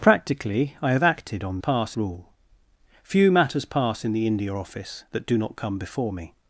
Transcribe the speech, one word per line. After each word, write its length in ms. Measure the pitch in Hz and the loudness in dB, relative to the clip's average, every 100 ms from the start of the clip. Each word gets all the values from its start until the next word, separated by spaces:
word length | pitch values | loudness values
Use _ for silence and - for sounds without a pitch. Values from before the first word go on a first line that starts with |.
Practically 720 | 214 208 - 139 107 104 143 - | 6 4 0 -4 -2 -2 -2 -2
I 120 | 135 | 0
have 100 | 127 | 2
acted 400 | 170 - - 101 | 2 0 -8 -8
on 160 | 95 92 | -6 -4
pass 360 | 113 127 107 | -2 -2 -2
rule. 360 | 117 101 90 - _ _ _ _ _ _ _ | -4 -4 -6 -16 _ _ _ _ _ _ _
Few 280 | _ 196 196 | _ 4 6
matters 360 | 175 139 147 - | 6 4 0 -2
pass 360 | 147 120 110 | -2 0 -2
in 100 | 117 | -2
the 140 | 110 113 | 0 0
India 280 | 107 101 | 0 -2
Office 500 | 98 95 - 98 - _ | -6 -8 -12 -14 -16 _
that 140 | 107 - | -8 0
do 100 | 117 | 0
not 200 | 110 - | 0 -6
come 200 | 107 98 | -6 -6
before 320 | 92 - 117 | -6 -6 -6
me. 220 | 92 82 _ | -6 -12 _